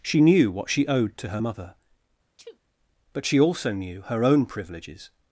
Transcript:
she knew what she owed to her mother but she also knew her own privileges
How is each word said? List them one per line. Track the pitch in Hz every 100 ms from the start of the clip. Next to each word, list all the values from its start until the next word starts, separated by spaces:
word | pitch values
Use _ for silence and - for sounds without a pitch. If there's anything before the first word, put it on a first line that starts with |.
she | - 160
knew | 156 185 113
what | 92 -
she | - 139
owed | 135 107 -
to | 113
her | 107
mother | 113 104 92 _ _ _ _ _ _ _ 466 - _ _ _ _ _
but | 143
she | - 139
also | 156 175 123
knew | 98 92 90
her | - 113
own | 123 147 117
privileges | - 82 85 - 95 - _ _